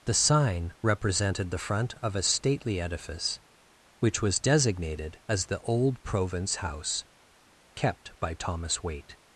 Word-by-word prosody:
The 115 Hz, -, +1 dB
sign 110 Hz, -, +5 dB
represented 100 Hz, -3 st, +1 dB
the 90 Hz, -, -3 dB
front 110 Hz, +5 st, -2 dB
of 110 Hz, -4 st, -2 dB
a 100 Hz, -, -1 dB
stately 125 Hz, -, +2 dB
edifice 85 Hz, -1 st, -4 dB, 0.6 s
which 110 Hz, -1 st, +2 dB
was 100 Hz, -4 st, +3 dB
designated 90 Hz, -, +2 dB
as 100 Hz, -4 st, +1 dB
the 100 Hz, -, -3 dB
"OLD 120 Hz, +2 st, +1 dB
PROVINCE 95 Hz, -2 st, -1 dB
HOUSE, 75 Hz, -5 st, -3 dB, 0.7 s
kept -, -, -3 dB
by 80 Hz, -, -3 dB
Thomas 85 Hz, -2 st, -2 dB
Waite." 75 Hz, -5 st, -9 dB
100 Hz, 135 wpm, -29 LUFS, 85-115 Hz, 0.7 s, sign